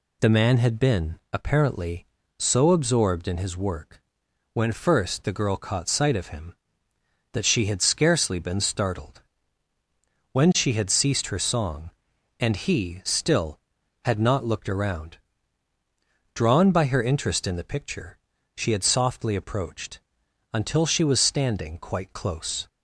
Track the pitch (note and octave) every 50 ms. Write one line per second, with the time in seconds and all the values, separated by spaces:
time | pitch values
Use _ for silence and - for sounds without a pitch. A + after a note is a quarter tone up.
0 | _ _ _ _ - A2+ A2 A2 A2 A#2 B2+ A#2+ A#2+ B2 A2+ A2 C3 C3 A#2+ F2+
1 | D#2+ D#2+ E2 - _ _ - F#2+ - - - D3 D3+ B2+ - - F2 E2+ E2+ F2
2 | _ _ _ _ _ _ _ _ - - - A#2+ C#3 E3 F3+ E3+ C3+ A2 B2+ A#2
3 | A2 F#2+ F2+ E2+ - G2 F2+ E2+ F#2+ F#2+ E2+ F2 G2 G2+ F2 D#2 D#2 _ - _
4 | _ _ _ _ _ _ _ _ _ _ _ A#2 A2 A2+ A2 - - F3+ E3+ A#2+
5 | F#2 - - - - A2 F#2 - G#2+ G2+ G2 - - - G2+ F2 E2+ - - -
6 | D3 D3 C3 F#2+ E2+ - E2 D#2 D#2+ E2+ - _ _ _ _ _ _ _ _ _
7 | _ _ _ _ _ _ - A2 G#2 - - B2 G#2+ G2 G#2 F#2+ - - - -
8 | D3 E3 F3 - - - F#2+ F2 D#2+ F2+ F2+ G2+ - - - - G#2 F#2+ F2 -
9 | - - _ - _ _ _ _ _ _ _ _ _ _ _ _ _ _ _ _
10 | _ _ _ _ _ _ _ B2+ C#3+ F3+ F3+ - - C#3 A2 A2 G#2+ F#2 - -
11 | - C#3+ C3+ - - - G#2 F2+ - - - A#2+ G#2+ F2 D#2 D#2 D#2+ E2+ _ _
12 | _ _ _ _ _ _ _ _ A#2+ A#2 G#2+ F#2+ - - F#3 B2+ F#2 F2 F2 F#2
13 | _ - - - - - D#3 A2 E2 D#2 - _ _ _ _ _ _ _ _ _
14 | _ B2+ A2+ G#2 A2 A#2+ C3+ C3+ A2+ A2+ A2 - - - G2 F#2+ G2+ G2+ F2+ D#2
15 | D#2 E2 - _ _ _ _ _ _ _ _ _ _ _ _ _ _ _ _ _
16 | _ _ _ _ _ _ _ - A#2+ A2+ B2 D#3 F#3+ G3 E3+ F3 D#3 B2+ C3 C3
17 | A2 B2 C#3+ C#3+ - G2 E2 - - G2+ F2+ F2 - - - C#3+ - - - -
18 | E2 F2+ - _ _ _ _ _ _ _ _ - - A#2+ A2 G2 - - - B2+
19 | B2 B2+ - - - A2+ G2+ F#2+ - - - G#2 F2 D2+ - - - - - -
20 | _ _ _ _ _ _ _ _ _ _ - A2 G#2 - - D#3 E3 C#3+ - -
21 | E3 D3 C3 A2+ - - - D3 C#3 B2+ G#2+ F#2 F#2 D#2+ D#2+ - - - G#2+ F#2+
22 | F#2+ _ _ - - G2+ E2 D#2+ - - - - - _ _ _